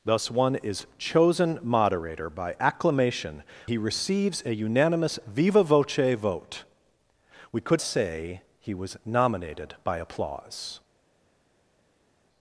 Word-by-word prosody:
Thus 110 +2 +1
one 130 +2 +2
is 100 -3 -6
chosen 165 +2 +3
moderator 100 -9 0
by - - -7
acclamation 125 - +1 0.2
he 120 0 -2
receives 190 - -1
a 115 - -2
unanimous 145 +9 +2
viva 190 - +5
voce 145 -5 +3
vote; 105 - -5 0.9
we - - -3
could - - +2
say 85 +3 -3 0.2
he 105 - -7
was 95 -1 -9
nominated 115 -6 -1
by - - -2
applause. - - -8
120 Hz, 105 wpm, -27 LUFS, 105-155 Hz, 0.9 s, viva